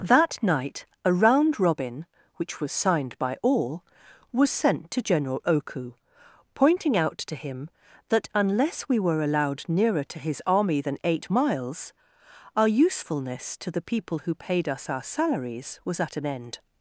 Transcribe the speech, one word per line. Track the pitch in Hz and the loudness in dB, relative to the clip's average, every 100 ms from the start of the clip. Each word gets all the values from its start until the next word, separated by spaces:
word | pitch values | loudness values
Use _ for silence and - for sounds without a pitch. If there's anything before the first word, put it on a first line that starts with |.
That | 180 254 330 - | 6 4 4 0
night | 196 143 135 - - _ | 0 0 -2 -10 -18 _
a | 185 | 0
round | 180 220 269 311 285 | 4 6 6 4 4
robin, | 180 151 127 123 170 _ _ _ | 2 2 -4 -8 -12 _ _ _
which | - - | -8 -4
was | 147 | -6
signed | - 202 165 131 - | 0 2 2 -2 -4
by | 127 127 | -4 0
all, | 247 262 123 165 _ _ - - _ | 0 0 -2 -6 _ _ -20 -20 _
was | 240 277 | 2 2
sent | - 269 160 156 | 2 0 0 -2
to | - | -6
General | - 160 135 131 | 0 0 0 -2
Oku, | - 156 - 135 123 - _ _ - - _ | 2 0 0 -10 -10 -14 _ _ -20 -20 _
pointing | - 277 359 320 208 | 2 4 4 2 2
out | 160 - | 2 -2
to | - | -10
him | 147 143 127 151 _ _ - _ | -8 -8 -8 -10 _ _ -20 _
that | 220 - | 0 0
unless | 208 196 202 302 - - | 0 2 2 0 -2 -2
we | 240 | 0
were | 180 156 | 2 0
allowed | 147 151 147 139 - | 2 2 0 -2 -2
nearer | 170 226 180 | 2 2 0
to | 139 147 | -4 -6
his | 151 147 - | -6 -4 0
army | 190 208 147 | 2 2 0
than | 143 139 | -2 -2
eight | 170 165 - | -2 -2 0
miles, | 208 285 143 123 - - _ _ _ - - - | 0 2 0 -4 -10 -16 _ _ _ -20 -20 -6
our | - 220 | 2 2
usefulness | 214 349 - - 151 131 127 - - | 6 4 2 -6 -4 -4 -8 -10 -10
to | - | -6
the | 170 | -6
people | - 233 - 160 | -4 -6 -2 -4
who | - | -4
paid | 160 - 180 156 | -6 -2 -2 -2
us | 135 - | -6 -6
our | 131 | -6
salaries | - - 330 202 123 117 131 - | -4 -2 0 0 -4 -8 -12 -10
was | - 170 | -8 -4
at | 131 | -4
an | 147 143 | -4 -4
end. | 135 120 - _ _ | -6 -10 -16 _ _